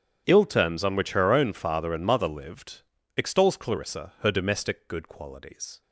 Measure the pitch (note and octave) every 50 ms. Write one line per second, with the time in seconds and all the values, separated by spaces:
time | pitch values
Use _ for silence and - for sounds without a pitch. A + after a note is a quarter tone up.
0 | _ _ _ _ _ - F3+ G#3 G3+ - - A#2 F2 E2+ E2+ E2 F#2+ G2 F#2+ G2
1 | F#2 - - G2+ F#2 F#2+ A#2 D3 C#3+ A2 F#2 - - E2 D#2+ D#2+ D#2+ E2+ E2 D#2+
2 | F2 G#2 B2+ A#2+ F#2+ D#2+ D2+ D2 C2+ D2+ F#2+ - - - - - _ _ _ _
3 | _ _ _ - - - - F#3+ F#3+ F#3+ - - - B2+ G#2+ D#2 C2+ - - -
4 | D2+ F#2 _ _ - G#2 F#2 F#2+ F2+ G2 G2+ - - - G2+ _ _ _ - E2
5 | D#2 _ - - D2+ C#2 C2+ C2+ - C#2 - _ - - - _ _ _